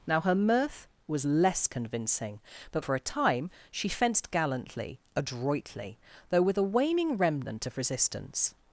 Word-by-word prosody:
Now, 160 0 +3
her 180 +2 +3
mirth 230 +9 +2 0.2
was 150 -3 -2
less 170 +6 +4
convincing, 115 -3 -3 0.3
but 155 - -3
for 135 - -1
a 130 - -1
time 180 - +1 0.2
she 205 - -2
fenced 235 +3 +2
gallantly, 135 -5 -3 0.2
adroitly, 135 +2 -4 0.3
though 175 -1 +5
with 195 +2 +2
a 200 - +4
waning 290 - +2
remnant 140 - -1
of 130 - -8
resistance. 130 -1 0
160 Hz, 145 wpm, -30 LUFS, 130-200 Hz, 0.3 s, though